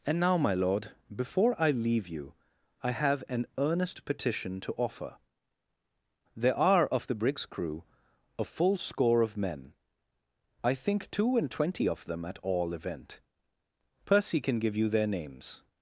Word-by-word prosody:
"And 155 +4 +1
now, 180 +1 +4
my 145 - +3
lord, 95 +4 0 0.2
before 190 - +2
I 155 -1 +6
leave 115 -5 0
you, 75 -5 -9 0.5
I 125 - 0
have 140 +2 +1
an 120 -1 -1
earnest 170 +6 0
petition 110 -9 -2
to - - -4
offer. - - -4 1.2
There 125 +3 +2
are, 185 -4 +6
of 130 -2 -2
the 125 - -2
brig's 130 +6 0
crew, 80 -1 -6 0.5
a - - 0
full 185 +4 +1
score 120 -7 +3
of 110 -1 0
men 80 -10 -5 0.9
I 120 +2 +4
think 200 +8 -2
two 235 +5 +2
and - - +1
twenty 160 +4 0
of - - -3
them 85 0 -5
at 90 - -8
all 90 -2 -1
event, 80 -4 -7 0.9
Percy 200 -6 +4
can 125 -4 0
give 110 -2 0
you 110 0 +2
their 110 -1 +2
names." 75 -10 -5
120 Hz, 160 wpm, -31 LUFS, 95-155 Hz, 1.2 s, I